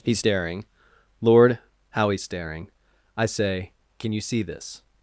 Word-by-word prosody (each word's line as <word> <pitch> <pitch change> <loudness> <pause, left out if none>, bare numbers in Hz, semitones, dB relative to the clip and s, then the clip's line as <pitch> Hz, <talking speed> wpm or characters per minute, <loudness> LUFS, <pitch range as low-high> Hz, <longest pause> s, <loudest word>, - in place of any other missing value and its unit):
"He's 115 -3 +1
staring! 95 -2 -1 0.5
Lord, 120 +1 +7 0.3
how 105 -1 +1
he's 95 -1 -2
staring! 80 -2 -9 0.5
I 115 - +1
say, 95 -4 -2 0.3
can 110 - -4
you 105 - -3
see 115 +1 -2
this?" 85 - -12
105 Hz, 145 wpm, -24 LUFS, 95-115 Hz, 0.5 s, Lord